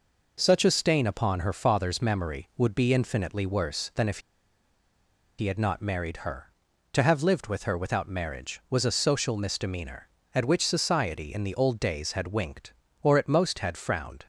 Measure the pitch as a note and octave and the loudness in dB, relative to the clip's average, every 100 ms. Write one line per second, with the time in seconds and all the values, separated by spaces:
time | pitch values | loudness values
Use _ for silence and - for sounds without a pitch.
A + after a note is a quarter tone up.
0 | _ _ _ - - F#3 G3 - - D#3 | _ _ _ 0 4 6 6 4 2 4
1 | A2+ - G#2+ F#2 F#2 - C3 G#2 F#2 F2 | 2 0 0 0 -2 2 2 4 2 0
2 | A2+ G2+ E2+ C#2+ - - A#2+ G2+ B2 B2+ | 0 0 -2 -6 -10 0 0 2 2 2
3 | A#2+ A#2 F#2 G2+ F#2+ G2 D#2+ - - - | 2 -2 -2 -2 -2 0 -2 -4 -6 0
4 | G#2+ F#2+ _ _ _ _ _ _ _ _ | 0 -2 _ _ _ _ _ _ _ _
5 | _ _ _ - G2+ F#2+ G#2+ F#2 G2+ F2+ | _ _ _ -4 -2 0 0 0 -2 -2
6 | E2+ E2+ - - - _ _ _ _ - | -4 -6 -8 -8 -14 _ _ _ _ 2
7 | C3+ D3+ E3+ F3+ - G2 - F2+ F#2 G#2 | 4 4 2 0 -2 -4 -2 -2 0 -2
8 | F2+ F#2 E2 C2+ - - _ B2+ B2 - | -2 -6 -6 -6 -10 -14 _ 0 0 0
9 | D#3 C#3+ - G#2+ G2 - G2 F#2 D#2 - | 0 0 0 -2 -4 -2 -4 -4 -8 -12
10 | - _ _ D#3+ B2+ F3 - - - E3 | -18 _ _ -2 2 0 2 0 0 0
11 | G2+ D#2+ D2+ G2+ G2 A2 C3 A#2 G#2 D2 | 0 -4 -6 -4 -4 2 0 2 -2 -2
12 | D2+ G2+ F2+ G#2+ E2 - - _ _ _ | -4 -4 -2 -2 -4 -8 -20 _ _ _
13 | D3 C#3+ - D3+ F#3 - F#2 E2 - F2+ | 4 4 4 2 2 -2 -6 -6 -4 -4
14 | B1+ C2 | -4 -14